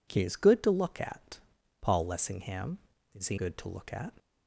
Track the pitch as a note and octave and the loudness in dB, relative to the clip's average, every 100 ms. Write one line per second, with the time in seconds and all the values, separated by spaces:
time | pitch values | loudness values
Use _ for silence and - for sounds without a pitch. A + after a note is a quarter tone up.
0 | _ - F2+ - G3 A#3 G#3+ F#3+ F3+ - | _ 0 0 6 6 8 4 2 -2 -4
1 | - - - - _ _ _ _ - F2+ | -8 -8 -16 -20 _ _ _ _ 2 2
2 | E2+ F2 - F#2 G2 F#2 G2 F#3+ _ _ | 2 -4 -4 -6 -8 -6 -6 -8 _ _
3 | _ G2 F#2+ G2 F2+ - F#2 F#2 - - | _ -12 -6 -4 -4 -6 -10 -10 -10 -10
4 | E3 - _ _ | -10 -12 _ _